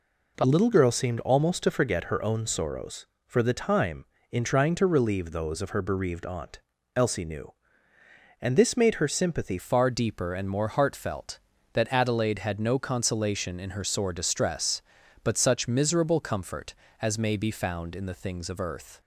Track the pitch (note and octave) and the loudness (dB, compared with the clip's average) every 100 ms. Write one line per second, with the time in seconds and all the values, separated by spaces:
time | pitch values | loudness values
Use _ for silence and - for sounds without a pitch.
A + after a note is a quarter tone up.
0 | _ _ _ - C3 D#3 A#3 G#3 B2+ - | _ _ _ 0 4 6 6 6 6 4
1 | B2 A#2 - C3+ D#3+ - F#3 - C3 F2 | -2 -2 2 4 4 2 0 0 0 0
2 | - G#2 G#2 A2+ A2 - D#2 B1+ - - | 0 -2 0 -2 -2 -2 -2 -4 -8 -14
3 | - _ _ B2 A#2 - - G3+ G2+ C#2+ | -18 _ _ 0 0 -2 0 2 2 -4
4 | - _ _ B2 A#2 C3+ D3 E3+ F#3+ D#3 | -14 _ _ -4 2 2 2 4 4 4
5 | A2+ G2 E2 D#2+ D#2+ E2 G2 G#2 F#2+ F#2+ | 4 0 -2 -4 -4 -4 -2 -2 0 0
6 | F#2+ E2+ - F2+ B1+ - _ _ _ - | 0 -4 -6 -8 -10 -16 _ _ _ 0
7 | A#2+ - E2 D2+ - _ _ _ _ _ | 0 0 -6 -8 -12 _ _ _ _ _
8 | - - _ _ B2 C3 - - A3+ - | -20 -20 _ _ 2 4 4 4 2 4
9 | D3+ - F3+ D3 - F2+ - B2+ B2+ A#2+ | -2 0 0 -2 -4 -6 2 2 4 2
10 | A2+ - F2 F#2 G2 G2 G#2+ - C#3 - | -2 -2 -6 -4 -4 -2 -2 2 0 0
11 | - C#2+ - - _ _ _ - A2+ C3 | -8 -8 -10 -16 _ _ _ -2 2 2
12 | B2 A#2 A2 G#2+ A2+ G#2 A2 C3 - B2 | 2 2 0 0 -4 -2 0 -2 -2 -2
13 | - A2+ G#2 G2+ - F2+ F#2+ G2 F2+ - | -2 0 -2 -2 -6 -8 -8 -6 -4 -2
14 | F#2+ F2 - - G#2 - - - _ _ | -4 -4 -4 -2 -2 -2 -4 -6 _ _
15 | _ _ - G#2+ - B2 - A#2+ D3+ E3+ | _ _ -4 0 2 2 0 0 2 2
16 | D#3+ E3 - G#2 F2 D2 - - _ _ | 2 0 0 -6 -4 -12 -12 -20 _ _
17 | A2+ G#2+ A2 G#2 A2 - F#2+ F2 E2+ F2+ | -4 0 0 0 -2 -2 -4 -4 -6 -8
18 | G2 F2+ G2 F2+ D#2+ F2+ F2 C2+ - - | -8 -6 -8 -8 -8 -4 -4 -6 -12 -20